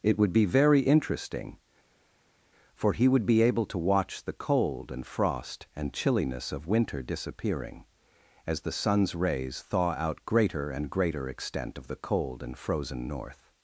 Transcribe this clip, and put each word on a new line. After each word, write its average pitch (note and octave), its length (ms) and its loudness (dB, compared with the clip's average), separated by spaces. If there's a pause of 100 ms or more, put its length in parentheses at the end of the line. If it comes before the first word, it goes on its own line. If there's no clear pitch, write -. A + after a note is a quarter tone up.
It G2+ 140 4
would G2+ 160 4
be G#2+ 120 6
very C#3 360 6
interesting, C#2 760 2 (1160)
for G#2 180 2
he A2 140 2
would B2+ 200 4
be A2 140 4
able A2+ 260 2
to - 100 -6
watch F#2 460 0
the F#2 100 -6
cold D2 580 -2
and B1+ 140 -6
frost - 720 -4
and D2 180 -4
chilliness D2 580 -2
of D2 160 -8
winter G2+ 340 0
disappearing C2+ 840 -6 (600)
as D#2+ 160 -2
the E2 100 -4
sun's G2+ 440 2
rays C#2+ 460 -2
thaw F2+ 320 0
out D2+ 320 -4
greater F#2 440 0
and C#2+ 220 -4
greater D2+ 380 -2
extent - 500 -8
of - 120 -16
the - 80 -6
cold C#2+ 460 -4
and C2+ 140 -8
frozen C#2 500 -4
North. C2 440 -10 (140)